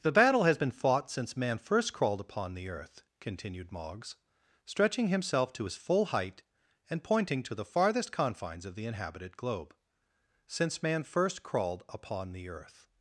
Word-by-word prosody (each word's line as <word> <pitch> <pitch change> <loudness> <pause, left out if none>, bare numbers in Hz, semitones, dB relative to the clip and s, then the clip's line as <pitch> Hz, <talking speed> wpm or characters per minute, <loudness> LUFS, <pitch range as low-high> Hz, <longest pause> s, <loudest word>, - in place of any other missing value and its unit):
"The 155 - +4
battle 240 +3 +9
has 165 -3 +7
been 140 -2 0
fought 130 +2 +2
since 125 -2 -4
man 125 -3 0
first 230 - +2
crawled 100 0 +1
upon 100 -2 -7
the 90 +1 -9
earth," 85 -5 -11 0.2
continued 90 -1 -9
Moggs, 85 +6 -10 0.5
stretching 210 +2 +3
himself 170 -10 +2
to 115 - -5
his 95 - -5
full 200 +5 +2
height 95 - -2 0.4
and 165 -1 -4
pointing 195 -12 +2
to 120 -1 -7
the 105 -1 -6
farthest 210 - +3
confines 95 - -3
of 95 - -11
the 110 - -7
inhabited 95 -5 -8
globe; 125 -1 -5 0.7
"since 170 +1 -1
man 160 0 +1
first 180 +6 0
crawled 90 0 -2
upon 95 -1 -8
the 90 -1 -11
earth." 90 - -14
125 Hz, 170 wpm, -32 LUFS, -, 0.7 s, battle